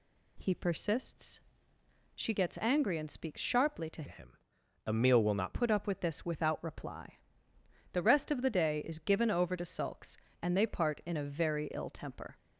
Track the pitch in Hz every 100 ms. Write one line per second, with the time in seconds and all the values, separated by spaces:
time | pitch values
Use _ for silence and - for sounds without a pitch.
0 | _ _ _ - - 180 175 165 - 233
1 | - - - - _ _ _ _ _ _
2 | _ - - 196 180 - 233 294 233 160
3 | 156 - 165 - - 247 294 - 160 -
4 | 139 - - - _ _ _ _ - 110
5 | 127 123 107 101 92 - 240 208 - 190
6 | 165 - 175 160 156 156 165 - - 80
7 | - - _ _ _ - - - - 180
8 | 175 285 - 262 254 196 156 151 - 156
9 | - 196 233 180 175 180 175 - 139 -
10 | - - - _ 180 180 220 - 156 147
11 | - 165 143 143 160 151 151 - 143 -
12 | 143 - - - _